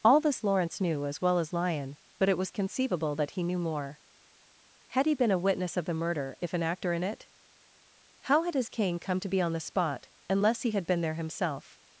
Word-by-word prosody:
All 250 +7 +9
this 300 -6 0
Lawrence 195 -3 +1
knew 160 -6 0
as 145 +1 -5
well 180 0 +4
as 165 -1 -2
Lyon, 160 -6 -1 0.2
but 195 - +4
it 195 - +4
was 185 -1 -1
conceivable 190 - -1
that 150 -1 -1
he 180 - -3
knew 180 +1 -1
more. 150 -4 -4 0.9
Had 265 +2 +2
he 310 - +4
been 250 -6 +3
a 190 - +4
witness 185 -1 0
of 175 - 0
the 170 - -1
murder, 160 -5 -2
if 175 -1 -4
an 170 -1 +1
actor 175 +2 -1
in 170 0 -1
it? 205 +4 -5 0.9
How 295 +4 +4
had 345 0 -2
his 255 -4 0
cane 185 -6 -1
come 185 +1 -1
to 195 - -5
be 190 0 +2
on 170 -2 0
the 165 - -1
spot 160 -2 -2 0.2
unless 210 +4 +3
he 240 - +1
had 200 -4 -1
been 175 0 +1
there 160 -1 -1
himself? 160 -2 -4
180 Hz, 225 wpm, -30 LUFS, 165-195 Hz, 0.9 s, All